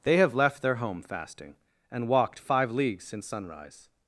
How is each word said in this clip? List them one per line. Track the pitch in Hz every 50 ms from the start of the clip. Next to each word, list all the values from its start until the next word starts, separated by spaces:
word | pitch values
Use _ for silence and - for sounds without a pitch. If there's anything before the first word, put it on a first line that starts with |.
| _
They | 139 165
have | 180 190 151 117
left | 131 139 139 - -
their | - 131 127
home | 117 120 107 92 87 85
fasting, | - 101 87 78 - - - 76 73 71 _ _ _ _ _ _ _
and | - 123 117
walked | 117 131 131 117 - -
five | - - - 139 131 131 117
leagues | 113 135 143 123 101 90 -
since | - - 104 -
sunrise. | - 113 107 98 87 80 76 76 71 - - - _ _ _ _